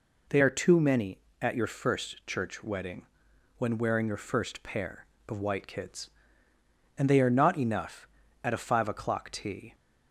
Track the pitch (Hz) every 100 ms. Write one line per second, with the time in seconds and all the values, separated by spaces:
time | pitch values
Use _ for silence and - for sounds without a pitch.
0 | _ _ _ 143 135 - - 170 147 131
1 | 98 90 _ _ 120 120 107 - 131 101
2 | - - - - 90 - - 95 90 92
3 | - _ _ _ _ _ 120 113 117 113
4 | 113 104 - 123 98 - - 113 92 -
5 | - _ - 104 101 98 - - 92 -
6 | - _ _ _ _ _ _ _ _ -
7 | 139 139 127 123 156 170 117 104 80 -
8 | - _ _ _ 120 110 - 117 107 -
9 | - 101 - - 107 98 - _ _ _
10 | _